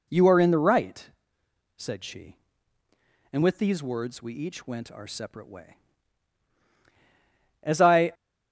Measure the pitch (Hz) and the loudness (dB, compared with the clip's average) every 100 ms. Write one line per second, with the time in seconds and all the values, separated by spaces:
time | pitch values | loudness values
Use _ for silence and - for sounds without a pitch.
0 | _ 165 185 180 175 165 160 233 92 - | _ 4 6 6 4 4 2 2 -2 -16
1 | - _ _ _ _ _ _ _ - 101 | -20 _ _ _ _ _ _ _ -12 -12
2 | - 92 82 _ _ _ _ _ _ _ | -14 -18 -20 _ _ _ _ _ _ _
3 | _ _ _ 139 175 - 202 180 139 120 | _ _ _ 0 0 0 -2 -2 -4 -6
4 | 123 127 117 120 165 - - 117 113 - | -8 -10 -14 -10 -10 -12 -12 -12 -12 -16
5 | 104 - 110 110 - 95 80 _ _ _ | -14 -12 -12 -14 -18 -20 -20 _ _ _
6 | _ _ _ _ _ _ _ _ _ _ | _ _ _ _ _ _ _ _ _ _
7 | _ _ _ _ _ _ - 156 175 170 | _ _ _ _ _ _ -4 4 6 6
8 | 170 - _ _ _ | 2 -6 _ _ _